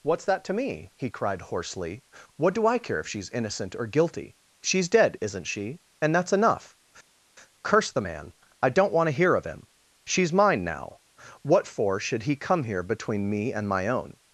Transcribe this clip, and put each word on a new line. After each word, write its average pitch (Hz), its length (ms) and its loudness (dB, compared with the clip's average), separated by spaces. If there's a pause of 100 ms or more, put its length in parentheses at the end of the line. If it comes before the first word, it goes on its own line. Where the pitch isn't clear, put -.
"What's 165 220 0
that 190 200 2
to - 80 -4
me?" 202 420 -4
he 123 160 -4
cried 98 320 -4
hoarsely. 92 600 -6 (320)
"What 185 200 2
do 220 100 2
I 233 140 4
care 98 200 -2
if 78 80 -6
she's 98 220 -8
innocent 107 460 -6
or 120 100 -4
guilty? 151 500 -2 (280)
She's 185 260 0
dead, 208 320 6
isn't 101 220 -4
she? 107 360 -8 (220)
and 156 140 2
that's 180 180 2
enough. 202 420 0 (880)
Curse - 280 2
the 113 140 -2
man! 78 300 -8 (280)
I 131 80 4
don't 190 220 4
want 165 160 4
to 147 80 0
hear 165 200 4
of 92 100 0
him. 76 240 -12 (360)
She's 175 280 0
mine 180 320 4
now. 78 340 -8 (440)
What 156 220 4
for 98 360 0
should 110 220 -4
he 143 120 0
come 156 300 0
here 95 180 -2
between 101 460 -2
me 104 240 -2
and 104 160 -4
my 95 180 0
own?" 113 300 -4 (160)